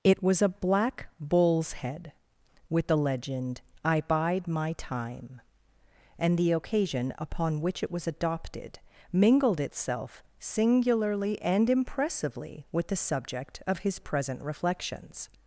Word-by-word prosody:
It 190 -1 +6
was 185 -1 +4
a 205 - +6
black 195 +6 0
bull's 165 +1 +3
head, 145 +4 -8 0.6
with 165 0 +1
the 160 -2 +3
legend, 130 -2 -2 0.2
"I 160 -1 +3
bide 170 +4 +1
my 160 -1 -2
time"; 125 -2 -8 0.8
and 170 +1 +3
the 170 -1 +3
occasion 160 - 0
upon 155 0 -2
which 180 +2 -2
it - - -2
was 175 -1 -5
adopted 165 0 -5 0.3
mingled 215 - +6
itself 140 - -4 0.2
singularly 220 -3 +2
and 205 +6 +3
impressively 260 - -1
with 170 +2 -1
the 195 - 0
subject 135 -5 -4
of 190 -2 -1
his 195 -2 -2
present 135 -3 -3
reflections. 175 +5 -4
170 Hz, 130 wpm, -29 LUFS, 150-195 Hz, 0.8 s, It